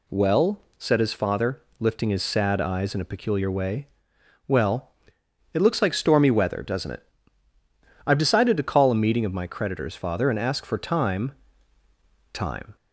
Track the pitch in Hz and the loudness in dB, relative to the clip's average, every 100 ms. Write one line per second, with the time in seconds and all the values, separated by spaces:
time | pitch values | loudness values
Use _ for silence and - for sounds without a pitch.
0 | _ 95 98 107 175 208 _ _ - 110 | _ 0 2 4 2 -2 _ _ -2 0
1 | 110 - 101 101 117 139 _ _ 110 - | 0 -2 -2 0 -2 -6 _ _ -4 -2
2 | 110 98 - 107 101 101 87 92 98 101 | -2 -2 -2 0 0 0 -2 -2 -4 -4
3 | 90 98 - 101 98 95 95 113 143 _ | -6 -8 -4 -2 -2 -2 -4 -6 -8 _
4 | _ _ _ _ - 135 104 120 - _ | _ _ _ _ 0 2 2 0 -6 _
5 | _ _ _ _ _ 160 202 - 196 - | _ _ _ _ _ 2 2 2 -2 0
6 | - 151 143 107 90 - - 98 - 58 | 4 6 6 4 0 -2 -6 -6 -6 -12
7 | _ _ _ _ _ _ _ _ _ _ | _ _ _ _ _ _ _ _ _ _
8 | - 143 151 214 240 175 - 147 135 113 | 0 2 4 2 4 2 2 4 4 4
9 | 110 113 107 92 90 - 104 92 69 - | 2 0 -2 -4 -6 -6 -6 -4 -8 -6
10 | 90 87 135 107 120 139 - 107 - 170 | -6 -2 0 0 -2 -6 -6 -8 -2 -2
11 | 113 95 127 - _ _ _ _ _ _ | 0 -2 -6 -8 _ _ _ _ _ _
12 | _ _ _ - 87 53 - - _ | _ _ _ -8 -6 -6 -12 -20 _